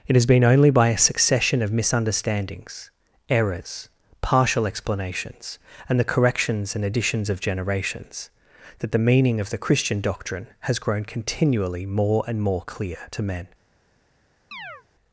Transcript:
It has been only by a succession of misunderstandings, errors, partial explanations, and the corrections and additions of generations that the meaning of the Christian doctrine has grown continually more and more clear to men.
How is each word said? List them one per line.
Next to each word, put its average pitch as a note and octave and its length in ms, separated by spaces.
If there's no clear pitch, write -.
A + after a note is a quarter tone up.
It C3 80
has A#2+ 100
been B2 180
only C3+ 260
by B2 200
a A2 80
succession - 640
of G#2 100
misunderstandings, G#2+ 1160
errors, G#2 600
partial B2+ 440
explanations, - 920
and B2+ 120
the A#2+ 40
corrections A2+ 720
and G#2 80
additions G#2 460
of F#2+ 100
generations F#2+ 880
that A2+ 120
the A2+ 80
meaning B2 400
of G2+ 120
the G#2+ 60
Christian A#2 440
doctrine G2 460
has - 180
grown G#2 260
continually G#2 800
more G#2 420
and A2+ 140
more G2 220
clear F2+ 340
to - 120
men. F2+ 260